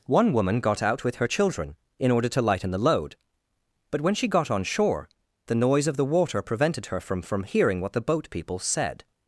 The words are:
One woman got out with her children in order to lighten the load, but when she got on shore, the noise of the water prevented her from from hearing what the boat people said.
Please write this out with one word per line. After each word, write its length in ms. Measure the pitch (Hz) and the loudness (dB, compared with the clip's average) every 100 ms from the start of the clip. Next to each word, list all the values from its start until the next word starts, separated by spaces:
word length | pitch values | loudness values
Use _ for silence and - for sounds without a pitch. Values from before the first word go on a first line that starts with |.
One 280 | - 147 233 | 2 4 4
woman 260 | 120 95 117 | 4 2 2
got 220 | 107 101 | 0 0
out 220 | 107 127 | 0 0
with 120 | 123 | -4
her 120 | - | -2
children 500 | 120 - 196 - 73 78 _ _ | -2 2 0 0 -8 -12 _ _
in 120 | 127 | 2
order 180 | 120 117 | 2 2
to 120 | 139 | 0
lighten 300 | 110 95 95 | 2 0 0
the 80 | 95 | 0
load, 380 | 131 127 73 - _ _ _ _ _ _ _ | 2 2 -2 -14 _ _ _ _ _ _ _
but 100 | 147 | -2
when 140 | 160 | 0
she 120 | 208 233 | 0 0
got 240 | 185 147 | 0 0
on 120 | 104 | -2
shore, 460 | 92 - 208 82 - _ _ _ - | -2 0 0 0 -8 _ _ _ -4
the 80 | |
noise 320 | 117 123 143 147 | 2 4 2 2
of 100 | 139 | 0
the 80 | |
water 360 | 135 170 175 101 | 2 2 2 -2
prevented 460 | - 113 151 156 - | -4 0 0 0 -6
her 140 | 92 | -6
from 200 | - 92 | -4 -6
from 220 | - 101 | -2 -4
hearing 380 | 98 220 143 90 | 0 2 2 0
what 120 | 95 | -2
the 80 | 120 | -4
boat 280 | 120 160 - | -2 -4 -4
people 280 | 87 - 92 | -10 -6 -6
said. 440 | - - 104 60 - _ | -4 -2 -4 -6 -20 _